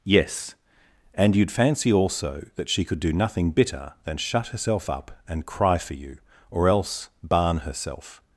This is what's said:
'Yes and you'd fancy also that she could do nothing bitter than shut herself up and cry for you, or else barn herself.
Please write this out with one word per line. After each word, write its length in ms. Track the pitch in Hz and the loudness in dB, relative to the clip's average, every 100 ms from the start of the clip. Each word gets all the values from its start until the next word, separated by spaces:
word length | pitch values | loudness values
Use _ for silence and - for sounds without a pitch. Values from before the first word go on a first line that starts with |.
'Yes 520 | 98 98 - - - - _ _ _ _ _ | 6 4 4 -6 -12 -16 _ _ _ _ _
and 220 | - 101 | 2 4
you'd 160 | 101 101 | 6 2
fancy 400 | - 127 147 123 | 2 0 2 2
also 560 | 101 95 - 73 71 - | 4 2 -2 -6 -8 -12
that 140 | - - | -10 -4
she 160 | - | -2
could 140 | 87 82 | -2 -2
do 120 | 82 | 0
nothing 400 | 82 107 - 85 | 0 -2 0 0
bitter 420 | 80 123 69 69 - | 2 0 -2 -14 -12
than 120 | - 78 | -10 -8
shut 300 | - 117 117 | -4 -4 -4
herself 420 | 107 - 104 - | -6 -4 -4 -4
up 220 | 69 - - - | -8 -10 -20 -8
and 180 | 82 | -8
cry 320 | - - 98 87 | -8 0 2 2
for 160 | - | -2
you, 260 | 69 69 67 _ _ _ | -12 -14 -18 _ _ _
or 180 | 85 90 | 0 2
else 420 | 101 92 - - _ | 2 0 -10 -12 _
barn 340 | 80 85 85 85 | 0 2 2 0
herself. 640 | 78 67 - 67 - - _ | -4 -8 -10 -12 -16 -20 _